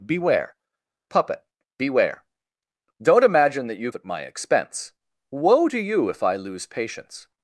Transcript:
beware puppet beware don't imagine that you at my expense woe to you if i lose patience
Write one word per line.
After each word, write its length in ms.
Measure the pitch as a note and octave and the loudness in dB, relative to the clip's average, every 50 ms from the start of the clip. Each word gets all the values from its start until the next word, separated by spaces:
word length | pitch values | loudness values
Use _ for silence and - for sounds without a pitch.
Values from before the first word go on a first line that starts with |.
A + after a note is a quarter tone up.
| F#2+ | -4
beware 520 | G#2+ D#3+ F3+ F3 F3 B2+ F2 B1 - _ _ _ _ _ _ _ _ _ _ _ _ | -4 -4 -2 2 2 2 2 0 -4 _ _ _ _ _ _ _ _ _ _ _ _
puppet 340 | - F#3+ D#3+ - - - _ _ _ _ _ _ _ | 0 0 0 0 -6 -10 _ _ _ _ _ _ _
beware 480 | - B2+ C#3 C3 A#2+ G2 D#2 - - _ _ _ _ _ _ _ _ _ _ _ _ _ _ _ _ | -4 -4 0 2 2 2 2 -2 -8 _ _ _ _ _ _ _ _ _ _ _ _ _ _ _ _
don't 220 | A2+ D3+ F3 A#3+ | 2 4 6 6
imagine 440 | C4 A#3 F3+ D3+ D3 C#3+ - C#3 B2 A#2 | 6 4 4 4 2 2 0 -2 -6 -6
that 100 | A2 F#2+ | -8 -6
you 140 | A2+ B2 - | -8 -8 -8
at 100 | - _ | -10 _
my 180 | F#2 F2 D#2 | -10 -10 -10
expense 720 | C#2 C2 _ - - _ D#3 A#2 - - - - - - _ _ _ _ _ _ _ _ | -10 -12 _ -16 -2 _ 0 0 0 -4 -12 -16 -16 -16 _ _ _ _ _ _ _ _
woe 380 | C3+ C#3 D3+ F#3 A#3 D4+ E4+ D#4 | -10 -2 2 4 4 4 2 0
to 100 | B3+ A#3 | -2 -4
you 300 | G#3 G3 A3 F#3+ B2 F#2 | -4 -2 -2 0 0 -2
if 140 | F2 - | -2 -2
i 140 | G#2+ F#2 F#2+ | -2 -2 -2
lose 300 | G2 F#2+ G2 F#2+ F2+ - | -2 -8 -12 -12 -12 -14
patience 600 | _ - B2+ A2+ A2+ - - - _ - - - _ _ _ | _ -8 -8 -8 -8 -10 -16 -18 _ -20 -20 -20 _ _ _